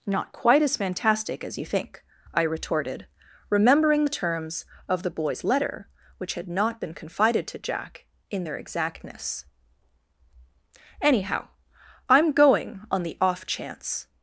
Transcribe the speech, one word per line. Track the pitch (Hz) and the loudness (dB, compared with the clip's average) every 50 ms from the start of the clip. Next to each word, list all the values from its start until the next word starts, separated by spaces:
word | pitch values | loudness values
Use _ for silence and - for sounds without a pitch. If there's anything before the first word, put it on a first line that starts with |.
| _ | _
Not | 202 196 180 - - | -2 -2 -2 -2 -6
quite | - - - 233 262 302 | -12 0 4 6 6 6
as | 302 277 - | 4 2 0
fantastic | - 202 185 180 - - 220 220 214 - - - - - | -2 -4 -4 -4 0 0 0 0 0 -2 -8 -8 -6 -8
as | - - | -8 -8
you | - 156 | -8 -6
think," | - - - - - - - _ _ _ _ _ - | -2 -2 -2 -2 -4 -14 -20 _ _ _ _ _ -4
I | - 165 | -2 0
retorted, | 165 156 160 - - - 165 156 139 127 131 185 185 _ _ _ _ _ - - _ _ | 0 0 -2 -4 -4 -2 -2 -2 -2 -2 -8 -8 -12 _ _ _ _ _ -20 -20 _ _
remembering | 208 202 208 240 277 311 311 302 302 294 | 2 4 6 6 6 6 4 4 4 4
the | 302 285 | 2 0
terms | - - - 170 165 165 160 160 165 - - _ - - - - | -2 -2 -4 -2 -2 -4 -6 -8 -10 -12 -12 _ -20 -20 -4 -4
of | 185 175 | -4 -2
the | 180 180 | -2 -6
Boy's | 170 - 156 147 131 - - | -4 -2 -2 -2 -2 -2 0
letter, | 190 247 285 - - - - 208 _ _ _ _ _ - _ | 0 0 2 0 -4 -6 -10 -16 _ _ _ _ _ -12 _
which | 185 - - | -8 -6 -6
had | - - 170 | -8 -6 -4
not | 170 185 208 226 220 - | 0 0 0 0 -2 -4
been | 196 160 160 | -8 -8 -8
confided | - - 160 - - 208 226 233 196 156 - | -12 -14 -12 0 2 2 2 2 0 -4 -4
to | - 147 | -10 -8
Jack, | - - 117 110 - - - - _ _ _ _ _ _ | -6 -4 -6 -6 -6 -10 -16 -20 _ _ _ _ _ _
in | - 190 | -6 -6
their | 180 156 139 | -4 -4 -6
exactness." | 113 - - - 170 160 165 - - - - - - - - - - - - _ _ _ _ _ _ _ _ _ _ _ _ _ _ _ _ _ - - _ _ _ _ _ _ - - - - - | -8 -10 -8 -4 -4 -4 -4 -6 -10 -16 -14 -14 -10 -10 -10 -10 -10 -14 -18 _ _ _ _ _ _ _ _ _ _ _ _ _ _ _ _ _ -20 -20 _ _ _ _ _ _ -20 -20 -20 -12 0
Anyhow, | - 302 269 208 190 196 - - - - _ _ _ _ _ _ - - - _ _ - | 2 4 4 4 2 -2 -4 -4 -4 -10 _ _ _ _ _ _ -20 -20 -20 _ _ 4
I'm | 254 277 330 320 | 4 6 6 4
going | 269 294 294 294 226 165 - 202 - 190 - - | 6 8 8 8 8 4 0 -6 -12 -14 -4 -2
on | - 185 | -2 -2
the | 175 170 - - | 0 -4 0 2
off | 190 185 180 - - | 2 2 2 -2 -6
chance." | - - - - 135 - - - - - - - _ _ _ | -8 -8 -6 -6 -10 -12 -12 -10 -10 -10 -10 -10 _ _ _